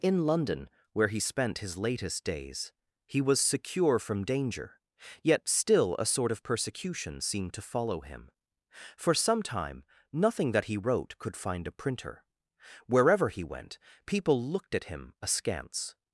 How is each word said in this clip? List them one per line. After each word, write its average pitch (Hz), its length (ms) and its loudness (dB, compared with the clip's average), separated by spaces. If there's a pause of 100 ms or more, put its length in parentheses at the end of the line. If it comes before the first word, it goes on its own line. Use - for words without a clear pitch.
In 185 240 2
London, 120 420 0 (260)
where 107 160 4
he 107 100 -2
spent - 400 -2
his 90 180 -8
latest 107 460 -4
days, 69 500 -6 (320)
he 135 160 0
was 135 180 4
secure 143 600 2
from 101 260 -2
danger, 127 540 -2 (420)
yet - 260 2
still 139 520 4
a 110 80 0
sort 120 240 2
of 110 120 -4
persecution 110 800 -6
seemed 92 340 -4
to 98 80 -10
follow 117 380 -2
him. 67 320 -14 (640)
For - 180 2
some 220 280 2
time, 71 420 -6 (300)
nothing 175 380 2
that 101 140 2
he 104 120 -2
wrote 101 400 -2
could - 180 -8
find 87 320 -6
a 85 40 -8
printer. - 520 -8 (640)
Wherever 139 420 6
he 95 160 -6
went, 67 340 -10 (280)
people 165 360 2
looked 160 320 -4
at 98 120 -2
him 69 360 -12
askance. - 760 -4 (180)